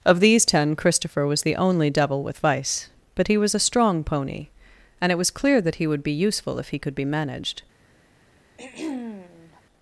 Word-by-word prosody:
Of 180 -1 +5
these 220 +2 +7
ten 150 -2 +3
Christopher 170 -4 0
was 145 0 0
the 155 -2 0
only 175 -5 +1
devil 140 -2 0
with 145 - -9
vice, 135 -4 -1 0.3
but 185 -1 0
he 210 - +3
was 210 0 +2
a 210 - 0
strong 210 -6 +3
pony, 145 -1 -6 0.5
and 180 0 +3
it 175 - 0
was 180 0 +2
clear 275 -2 +2
that 160 -6 -2
he 165 - -3
would 150 -2 -2
be 150 - -3
useful 195 +8 -2
if - - -9
he 145 - -5
could 145 -1 -8
be 140 - -4
managed. 150 -1 -5
160 Hz, 185 wpm, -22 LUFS, 145-185 Hz, 0.5 s, these